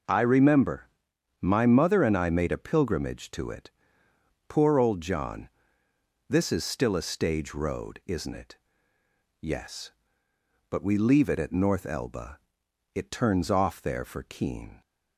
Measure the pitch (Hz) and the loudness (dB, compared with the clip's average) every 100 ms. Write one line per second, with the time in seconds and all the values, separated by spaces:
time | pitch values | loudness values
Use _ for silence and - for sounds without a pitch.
0 | - 98 120 135 139 147 90 67 - _ | 0 0 4 6 6 6 2 -4 -12 _
1 | _ _ _ _ 85 104 120 120 175 202 | _ _ _ _ 0 4 6 6 6 4
2 | 127 98 87 85 85 76 - 160 127 82 | 4 2 2 0 0 -4 0 0 2 -2
3 | 67 62 - - 58 57 - _ _ _ | -4 -8 -12 -10 -10 -10 -16 _ _ _
4 | _ _ _ _ _ - 151 143 120 95 | _ _ _ _ _ 2 4 4 2 0
5 | 80 85 64 53 52 _ _ _ _ _ | -4 -4 -4 -8 -16 _ _ _ _ _
6 | _ _ _ 143 - 92 - - 120 90 | _ _ _ -2 0 -4 -4 -2 0 0
7 | - - 87 78 76 73 76 62 53 - | -4 -4 -2 -2 -6 -6 -4 -6 -10 -14
8 | - 80 67 62 - - _ _ _ _ | -8 -8 -8 -12 -16 -20 _ _ _ _
9 | _ _ _ _ 80 65 - - - _ | _ _ _ _ -8 -6 -8 -16 -18 _
10 | _ _ _ _ _ _ _ 85 95 104 | _ _ _ _ _ _ _ -6 -2 0
11 | 110 143 117 78 71 90 98 95 - 73 | 4 4 2 -2 -2 0 0 0 -4 -8
12 | 62 62 58 - _ _ _ _ _ 98 | -8 -12 -14 -18 _ _ _ _ _ -10
13 | - - 117 95 85 95 95 - - 64 | -10 -2 0 0 2 0 0 -2 -8 -6
14 | 64 73 - - 87 58 55 50 _ _ | -8 -12 -14 -8 -6 -6 -14 -20 _ _
15 | _ | _